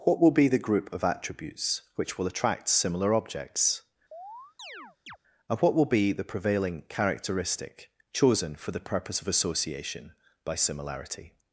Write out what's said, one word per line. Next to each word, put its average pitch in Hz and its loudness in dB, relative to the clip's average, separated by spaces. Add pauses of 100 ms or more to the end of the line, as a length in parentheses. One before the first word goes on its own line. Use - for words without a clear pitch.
What - 4
will 165 10
be 143 6
the 127 4
group 107 0
of 87 -4
attributes - -4 (120)
which - -4
will 95 -2
attract - -2
similar 95 2
objects? - -2 (1700)
And 113 -2
what 175 4
will 151 4
be 101 4
the 92 -4
prevailing 95 -2
characteristic - -4 (220)
chosen 98 4
for - -10
the - -6
purpose - -6
of - -8
association 78 -4 (300)
by 80 -2
similarity? 71 -6 (180)